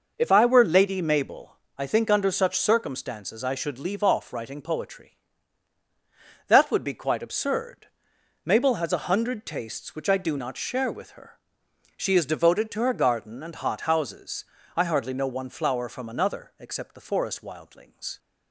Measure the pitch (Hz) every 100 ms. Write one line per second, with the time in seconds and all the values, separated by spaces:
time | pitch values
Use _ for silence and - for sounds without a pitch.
0 | _ - 156 196 240 254 208 175 196 190
1 | 160 151 127 80 - _ _ - 139 220
2 | 220 208 190 - 185 - - 226 180 127
3 | - 110 101 110 127 131 151 123 165 202
4 | 202 117 - 120 117 143 151 147 104 -
5 | - _ _ _ _ _ _ _ _ _
6 | _ _ - - _ 240 311 208 135 127
7 | 135 117 117 - 277 196 78 - - _
8 | _ _ _ _ - 214 269 196 170 165
9 | - 202 233 226 - 156 110 - - 156
10 | 151 196 175 143 123 - - 254 262 120
11 | 95 - - _ _ _ _ _ _ _
12 | - 185 135 147 170 175 220 214 247 190
13 | 131 120 107 120 160 156 131 110 - 160
14 | 123 85 67 - - _ _ - 175 151
15 | 120 131 135 123 131 - 151 123 123 -
16 | 117 120 196 90 - _ 123 - 127 -
17 | - 202 117 - 135 87 80 - - _
18 | - - _ _ _